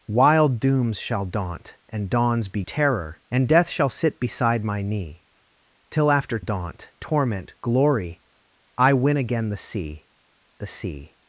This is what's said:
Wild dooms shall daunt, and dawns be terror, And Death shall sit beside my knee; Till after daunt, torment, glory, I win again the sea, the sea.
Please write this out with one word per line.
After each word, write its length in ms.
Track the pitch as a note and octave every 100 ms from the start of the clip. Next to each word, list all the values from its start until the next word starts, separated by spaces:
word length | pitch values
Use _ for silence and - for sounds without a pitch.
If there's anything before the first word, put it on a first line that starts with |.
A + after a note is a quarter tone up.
| -
Wild 520 | G#2+ C#3 D#3+ D3+ A#2
dooms 400 | C3+ C3+ A#2+ G#2+
shall 260 | - G#2+
daunt, 520 | F#2+ G#2 F2+ E2+ - - _
and 200 | G#2+ G2
dawns 400 | A#2+ A#2+ A#2 G2+
be 140 | G#2
terror, 600 | F#2 - D3 A2 D#2 - _
And 180 | B2+ B2+
Death 200 | D#3+ F3
shall 220 | - C#3
sit 300 | - D#3+ -
beside 440 | B2 - A#2+ A#2
my 180 | G#2+ G2+
knee; 420 | G2+ G#2+ E2+ D#2+ _ _ _ _ _ _ _
Till 200 | D#3 D3
after 300 | C#3+ - A2+
daunt, 520 | - G2 F2 - - _
torment, 560 | - D3+ C3 G2 - -
glory, 640 | A#2+ B2 D3 B2+ F2 E2+ _ _ _ _ _ -
I 160 | C3
win 240 | C3+ C3+ D3
again 320 | A#2 A#2 A2
the 80 | G#2
sea, 500 | - G#2+ D#2 D2+ _ _ _ _ _ _
the 80 | G2+
sea. 500 | - F#2+ C#2+ C#2+ _